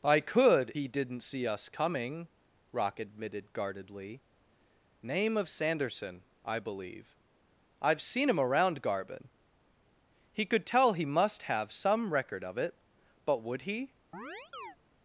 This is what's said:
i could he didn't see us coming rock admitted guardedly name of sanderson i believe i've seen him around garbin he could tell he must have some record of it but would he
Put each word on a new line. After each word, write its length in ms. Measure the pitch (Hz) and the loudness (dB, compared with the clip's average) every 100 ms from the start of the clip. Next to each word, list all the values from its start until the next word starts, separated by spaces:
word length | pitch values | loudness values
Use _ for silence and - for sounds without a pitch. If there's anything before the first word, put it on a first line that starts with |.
i 160 | 147 151 | 6 4
could 540 | - 233 262 156 117 | 6 6 8 6 4
he 160 | 147 139 | -4 -2
didn't 340 | 139 127 123 | -2 -2 -4
see 260 | - 135 117 | -4 -2 -2
us 200 | 104 - | -2 -6
coming 580 | - 160 151 120 160 170 _ _ _ _ | -2 -2 0 -4 -6 -12 _ _ _ _
rock 280 | 120 101 - | -2 -2 -2
admitted 540 | 107 107 107 104 98 | -10 -8 -8 -8 -8
guardedly 680 | - 101 98 95 101 98 127 _ _ _ _ _ _ _ _ | -6 -4 -6 -12 -12 -12 -14 _ _ _ _ _ _ _ _
name 360 | 113 160 220 220 | -4 -2 0 0
of 100 | 180 | -2
sanderson 800 | - 160 160 127 - 98 90 _ _ | 0 0 0 -2 -4 -8 -10 _ _
i 160 | 113 113 | -4 -4
believe 560 | 107 98 92 98 104 _ _ _ _ _ _ _ | -4 -6 -8 -12 -18 _ _ _ _ _ _ _
i've 220 | 147 156 | 0 2
seen 260 | - 247 285 | 0 2 2
him 100 | 175 | 2
around 420 | 127 139 185 147 | 2 4 2 0
garbin 480 | 120 98 92 - - _ _ _ _ _ _ _ _ _ _ | -2 -2 -6 -14 -16 _ _ _ _ _ _ _ _ _ _
he 120 | - | -6
could 220 | 208 220 - | 2 0 4
tell 260 | 240 262 | 4 4
he 140 | 170 143 | 4 0
must 380 | 151 208 - | 2 2 0
have 280 | - 113 107 | -2 -2 -2
some 400 | - 196 220 220 | 0 2 2 2
record 320 | 147 - 95 | -2 -2 -8
of 140 | 92 101 | -6 -4
it 200 | 160 _ _ _ _ _ | -4 _ _ _ _ _
but 180 | - 131 | -2 0
would 200 | 113 131 | -2 -6
he 320 | 190 214 262 _ _ 185 254 381 622 605 480 359 _ _ | -6 -6 -8 _ _ -14 -12 -14 -16 -16 -16 -18 _ _